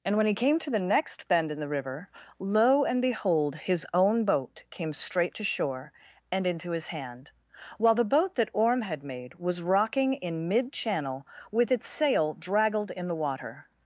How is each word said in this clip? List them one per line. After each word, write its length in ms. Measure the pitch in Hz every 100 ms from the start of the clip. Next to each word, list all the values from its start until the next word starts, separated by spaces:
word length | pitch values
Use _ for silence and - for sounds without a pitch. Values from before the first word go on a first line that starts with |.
And 140 | - 208
when 80 |
he 80 | 214
came 240 | 202 254 320
to 140 | 302
the 80 | 220
next 480 | 180 240 - - -
bend 240 | 170 160
in 80 | 151
the 80 | 147
river, 420 | 143 131 135 196 - - _
lo 440 | 196 208 240 277
and 180 | 269 254
behold 500 | 254 226 196 160 147
his 300 | 156 - 175 -
own 320 | 180 196 233
boat 380 | 202 151 127 - -
came 220 | - 160
straight 420 | 147 - 180 175
to 80 | -
shore 480 | 208 - 147 131 151 _ - _ _
and 160 | 190 180
into 240 | 170 175
his 160 | 170 -
hand, 420 | 160 127 123 135 _ _ - - -
while 160 | 226
the 100 | 220
boat 300 | 214 277 370
that 160 | - -
Orm 300 | - 226 254
had 220 | 202 151
made 320 | 139 127 127
was 260 | - 175 175
rocking 540 | 170 190 220 269 269
in 320 | 262 180 165 170
mid 240 | 214 254
channel 540 | - 226 175 139 131 - - -
with 200 | 220 240
its 140 | 254
sail 480 | - - 294 208 156
draggled 560 | 151 180 202 214 208 208
in 200 | 202 180
the 60 |
water. 520 | 165 147 135 123 135 - _